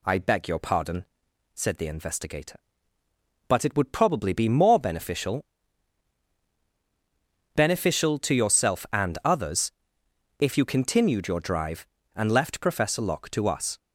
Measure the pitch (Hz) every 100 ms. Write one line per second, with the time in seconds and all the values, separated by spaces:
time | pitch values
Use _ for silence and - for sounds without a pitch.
0 | - 95 - 101 - 80 - 90 80 87
1 | - _ _ _ _ - 110 87 78 78
2 | 82 - - 76 - - _ _ _ _
3 | _ _ _ _ _ 120 151 147 143 -
4 | 220 135 98 90 113 131 196 226 113 82
5 | - 85 90 127 - _ _ _ _ _
6 | _ _ _ _ _ _ _ _ _ _
7 | _ _ _ _ _ - 151 180 180 -
8 | 156 151 - 131 107 - 113 90 - 104
9 | 92 78 147 170 78 82 - _ _ _
10 | _ _ _ _ 139 - 131 131 131 233
11 | 226 107 90 87 - 85 80 82 - _
12 | _ - 110 117 156 - 185 - 110 -
13 | 104 78 - - 104 78 - - _